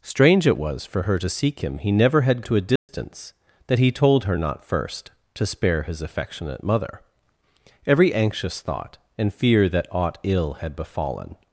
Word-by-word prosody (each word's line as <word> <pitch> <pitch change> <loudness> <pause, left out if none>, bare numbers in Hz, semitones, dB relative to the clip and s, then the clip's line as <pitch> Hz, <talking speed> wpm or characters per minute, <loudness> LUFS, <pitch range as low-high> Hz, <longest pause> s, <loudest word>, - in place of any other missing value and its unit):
Strange 165 +5 +5
it - - +5
was 75 -4 -6
for 95 - -4
her 95 -2 0
to 90 - -3
seek 140 +9 -2
him; 70 - -5
he 100 +6 -3
never 125 +9 +5
had 130 -2 +2
to 110 +1 -2
a 105 - +3
distance 90 - -5 0.3
That 125 -1 +2
he 130 0 +5
told 135 -3 +4
her 90 -3 0
not 75 -4 -4
first, - - -5 0.2
to - - -2
spare 85 -4 0
his 80 -1 -9
affectionate 80 - -8
mother - - -2 0.8
Every 175 +6 +5
anxious 110 -1 -2
thought, - - -8 0.2
and 105 -3 -1
fear 110 -5 +4
that 85 -1 -1
aught 90 -2 -2
ill 90 -7 -1
had 80 -4 -9
befallen. - - -7
100 Hz, 180 wpm, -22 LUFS, 85-130 Hz, 0.8 s, Strange